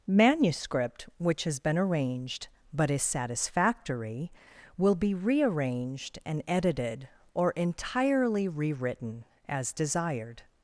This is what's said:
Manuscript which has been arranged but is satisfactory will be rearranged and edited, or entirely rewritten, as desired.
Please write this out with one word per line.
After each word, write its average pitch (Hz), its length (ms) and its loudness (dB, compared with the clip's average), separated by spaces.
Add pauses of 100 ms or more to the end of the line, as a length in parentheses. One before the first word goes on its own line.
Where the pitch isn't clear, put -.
Manuscript 196 1000 4 (100)
which 170 260 0
has 147 160 -2
been 156 180 0
arranged 131 720 -2 (260)
but 147 160 2
is 139 140 0
satisfactory 127 1300 -2 (460)
will 196 180 4
be 202 180 0
rearranged 156 1120 0
and 156 220 -4
edited, 135 600 0 (260)
or 175 180 2
entirely 233 960 0
rewritten, 127 760 -4 (220)
as 135 260 -4
desired. 143 680 -4 (220)